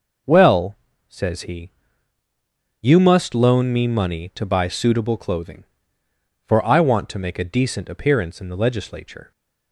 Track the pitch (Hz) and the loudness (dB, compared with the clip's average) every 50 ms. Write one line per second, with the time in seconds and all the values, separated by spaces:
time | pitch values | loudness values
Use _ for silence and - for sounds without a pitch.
0 | _ _ _ _ _ - 151 185 190 143 101 87 90 101 - _ _ _ _ _ | _ _ _ _ _ 4 6 6 6 6 4 2 -2 -6 -12 _ _ _ _ _
1 | _ _ - - 101 90 85 - - 87 87 85 85 87 _ _ _ _ _ _ | _ _ -10 -6 -6 -6 -6 -8 -10 -12 -12 -12 -14 -18 _ _ _ _ _ _
2 | _ _ _ _ _ _ _ _ _ _ _ _ _ _ _ _ - 117 156 180 | _ _ _ _ _ _ _ _ _ _ _ _ _ _ _ _ 2 4 6 6
3 | 185 180 180 180 - - - 117 120 123 127 127 127 127 120 120 120 120 117 110 | 6 6 4 4 0 -2 -2 2 2 4 4 2 0 0 -2 -2 -2 -2 -2 -2
4 | 95 87 85 82 85 92 _ - 110 92 98 92 90 87 - - - 120 113 117 | -2 -2 -4 -8 -10 -14 _ -10 -6 -2 -2 -2 -2 -2 -4 -2 0 0 0 0
5 | 110 113 117 - - - 92 - 85 85 80 - - _ _ _ _ _ _ _ | -2 -4 -6 -6 -4 -6 -6 -6 -6 -10 -16 -20 -20 _ _ _ _ _ _ _
6 | _ _ _ _ _ _ _ _ _ _ 110 110 - 110 127 165 170 139 117 104 | _ _ _ _ _ _ _ _ _ _ 0 0 2 2 2 2 4 2 0 0
7 | - - - 98 92 90 - - - 85 - 123 131 120 - - 90 - 90 - | -2 -6 -10 -8 -8 -6 -6 -6 -8 -4 -2 -2 -2 -2 -4 -10 -10 -12 -14 -4
8 | - 147 143 120 90 82 - - 98 90 90 92 110 127 120 104 - - - 80 | 0 0 0 0 -2 -6 -8 -12 -12 -12 -6 -2 -2 -2 -2 -4 -10 -10 -16 -16
9 | - - - - - _ _ _ _ _ _ _ _ _ | -16 -18 -20 -20 -20 _ _ _ _ _ _ _ _ _